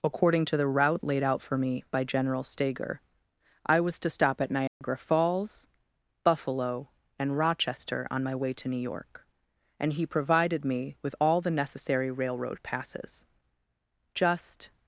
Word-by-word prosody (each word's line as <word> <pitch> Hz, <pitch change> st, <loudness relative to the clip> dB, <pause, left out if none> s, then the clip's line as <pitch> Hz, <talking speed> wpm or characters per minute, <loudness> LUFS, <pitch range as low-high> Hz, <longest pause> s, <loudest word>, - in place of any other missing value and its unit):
According 165 Hz, +1 st, +4 dB
to 155 Hz, -, +1 dB
the 145 Hz, -1 st, +3 dB
route 140 Hz, +5 st, +3 dB
laid 140 Hz, -1 st, +1 dB
out 135 Hz, -1 st, +2 dB
for 135 Hz, -, -2 dB
me 130 Hz, -1 st, -1 dB
by 130 Hz, 0 st, +1 dB
General 130 Hz, 0 st, 0 dB
Stager, 135 Hz, -3 st, -3 dB, 0.7 s
I 160 Hz, +2 st, +7 dB
was 175 Hz, -1 st, -1 dB
to 170 Hz, -, -1 dB
stop 135 Hz, -1 st, +2 dB
at 135 Hz, -, 0 dB
Niagara 135 Hz, -1 st, -2 dB
Falls, 170 Hz, +8 st, +1 dB, 0.6 s
Buffalo 130 Hz, -5 st, +1 dB, 0.3 s
and 140 Hz, +1 st, -1 dB
Rochester 155 Hz, -, 0 dB
on 130 Hz, -, -2 dB
my 130 Hz, 0 st, -2 dB
way 130 Hz, 0 st, -2 dB
to 130 Hz, -, -7 dB
New 130 Hz, -1 st, -2 dB
York, 125 Hz, -, -8 dB, 0.5 s
and 150 Hz, 0 st, -1 dB
he 165 Hz, 0 st, -1 dB
provided 165 Hz, 0 st, +3 dB
me 130 Hz, +1 st, -2 dB
with 140 Hz, 0 st, -5 dB
all 160 Hz, +3 st, +5 dB
the 175 Hz, -, -1 dB
necessary 135 Hz, -3 st, -1 dB
railroad 130 Hz, -1 st, -4 dB
passes. -, -, -8 dB, 0.9 s
Just 175 Hz, -1 st, 0 dB
140 Hz, 155 wpm, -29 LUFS, 130-160 Hz, 0.9 s, I